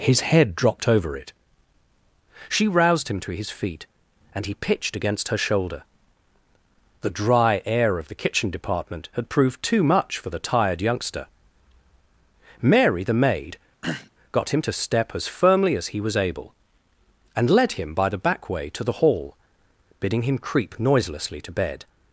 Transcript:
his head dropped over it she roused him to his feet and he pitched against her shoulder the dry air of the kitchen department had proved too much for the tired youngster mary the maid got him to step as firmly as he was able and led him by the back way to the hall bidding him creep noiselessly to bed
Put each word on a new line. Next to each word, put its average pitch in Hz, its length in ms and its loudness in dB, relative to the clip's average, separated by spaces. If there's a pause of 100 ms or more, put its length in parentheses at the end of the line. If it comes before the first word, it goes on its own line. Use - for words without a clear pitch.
his 131 200 4
head 131 340 4
dropped - 320 0
over 90 280 2
it 69 160 -14 (1160)
she 214 180 2
roused 170 400 4
him 98 120 -2
to - 120 -8
his 95 200 -6
feet 85 340 -6 (480)
and 90 140 -6
he - 180 -8
pitched - 300 -2
against 104 320 -2
her 110 100 -2
shoulder 92 460 -2 (1160)
the 95 140 -4
dry 113 500 4
air 110 340 0
of 80 80 -10
the - 100 -14
kitchen - 320 -2
department 87 640 -6
had 117 160 -6
proved 131 320 0
too 220 220 2
much 160 340 2
for - 140 -10
the 85 80 -6
tired 95 420 0
youngster 107 460 -4 (1400)
mary 139 400 4
the 113 100 0
maid 101 440 0 (760)
got - 160 0
him 151 140 0
to 107 100 -2
step - 420 -2
as - 120 -6
firmly 185 500 4
as - 180 -8
he 104 60 -2
was 107 160 -2
able 92 360 -2 (840)
and 120 120 2
led 233 240 4
him 80 200 -6
by 95 160 2
the 98 80 -4
back - 320 -2
way 76 220 -6
to - 120 -8
the 117 160 -4
hall 87 380 2 (640)
bidding 110 220 0
him 131 140 0
creep - 400 -4
noiselessly 95 600 0
to - 140 -16
bed 90 320 -4 (260)